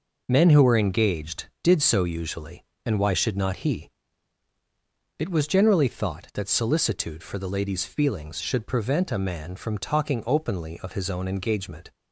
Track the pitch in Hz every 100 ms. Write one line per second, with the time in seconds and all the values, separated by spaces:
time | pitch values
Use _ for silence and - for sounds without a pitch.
0 | _ _ - 127 170 147 127 113 101 95
1 | 107 82 76 - - _ 165 175 - 104
2 | 90 82 82 - 78 85 _ _ - 104
3 | 101 92 - 98 95 92 156 73 - _
4 | _ _ _ _ _ _ _ _ _ _
5 | _ - 165 170 147 190 214 190 131 -
6 | 98 82 - - 101 - 113 160 - 107
7 | 85 80 - 98 92 98 98 92 - -
8 | 147 92 76 - - 123 - 127 107 151
9 | 185 107 95 82 78 92 - 107 - 151
10 | 147 120 - 147 - 92 80 82 - 101
11 | 92 90 92 98 113 107 - 80 - _
12 | _